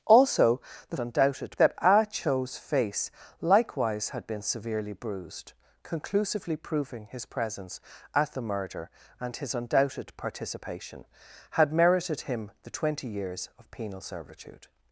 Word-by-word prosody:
Also, 220 - +8 0.3
the - - -5
undoubted 130 +3 +1
that - - +7
Ah 200 +5 +7
Cho's 135 -11 -1
face 125 -9 0 0.3
likewise 165 - +3
had - - -7
been 105 -2 -5
severely 110 -1 -2
bruised, 95 -4 -8 0.3
conclusively 190 0 -1
proving 140 -8 -4
his 125 +1 -8
presence 110 -7 -5 0.3
at 150 +1 +3
the 130 - -5
murder 100 -3 -4 0.3
and 125 -1 -5
his 140 -2 -4
undoubted 125 +3 +1
participation, - - -7 0.5
had 155 -2 +5
merited 170 -1 +4
him 110 -6 -5
the - - -14
twenty 150 -4 -2
years 95 -4 -5
of - - -24
penal 100 -4 -8
servitude. 85 -5 -12
125 Hz, 130 wpm, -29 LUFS, 105-155 Hz, 0.5 s, Also